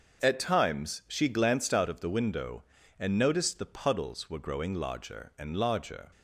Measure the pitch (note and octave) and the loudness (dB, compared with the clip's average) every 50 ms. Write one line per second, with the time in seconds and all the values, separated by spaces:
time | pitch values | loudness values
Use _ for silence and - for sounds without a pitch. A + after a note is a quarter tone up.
0 | _ _ _ _ - C3 C3 C3 - - F3+ F3 B2+ E2+ D2+ C#2 D2 D2+ - - | _ _ _ _ 2 2 4 2 0 2 4 4 4 4 2 -2 -4 -6 -8 -12
1 | _ _ - - D#3 C#3 A2 A2+ A2+ A2+ B2 C3+ - - C#3 G#2 F2+ E2 E2 - | _ _ -2 0 0 2 4 4 4 4 4 2 2 2 2 2 2 2 -2 -4
2 | - F2 F#2 A2+ A#2+ A2 E2+ D2+ C2 A#1+ A#1+ A1+ - _ _ _ - _ _ - | -4 -2 0 0 0 0 -2 -2 -6 -6 -10 -12 -14 _ _ _ -20 _ _ -4
3 | F#2+ G2 G2 G#2 B2 C#3+ D#3+ F3+ E3 - - - - - _ - - C#3 B2+ F#2 | -2 2 4 4 4 4 4 2 0 -2 -2 -4 -10 -10 _ 0 0 0 2 2
4 | C#2+ B1 A#1 - - - D#2+ D2+ C#2 - C#2 C#2+ D#2+ F#2 G2 F2 D2 C2 B1 A#1 | -2 -6 -8 -10 -10 -8 -10 -8 -6 -4 -4 -2 -2 -2 -2 -2 -4 -4 -6 -8
5 | - - A1 A1 - - _ - D2 D2+ D#2+ F#2+ A2+ A#2+ A2+ G2+ - - - G1+ | -10 -12 -14 -14 -14 -16 _ -10 -8 -6 -2 0 0 0 0 -2 -4 -8 -12 -14
6 | - - _ _ | -14 -18 _ _